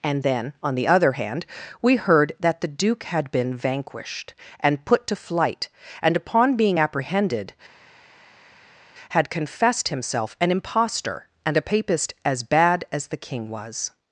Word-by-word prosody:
And 140 -2 -1
then, 130 -1 -1
on 145 -3 -1
the 125 -1 -1
other 175 -5 +6
hand, 160 +5 -5 0.4
we 250 +2 +6
heard 165 -10 +4
that 165 -2 +1
the 175 - -1
Duke 200 +10 -1
had 155 -5 -3
been 125 -1 -1
vanquished, 130 +2 -6 0.3
and 145 -1 +1
put 240 0 +3
to 210 - -1
flight, 170 - -2 0.3
and - - +4
upon 245 +4 +3
being 210 -7 +3
apprehended, 155 - 0 1.6
had - - +2
confessed 230 - +1
himself 120 -5 -4
an 175 +1 +3
impostor 225 +5 -1 0.2
and 155 0 0
a 155 - +5
papist 210 -3 0
as 130 -3 0
bad 170 +7 +4
as 145 0 -4
the 155 - -6
King 120 -8 -9
was. 110 0 -6
155 Hz, 155 wpm, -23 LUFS, 135-190 Hz, 1.6 s, other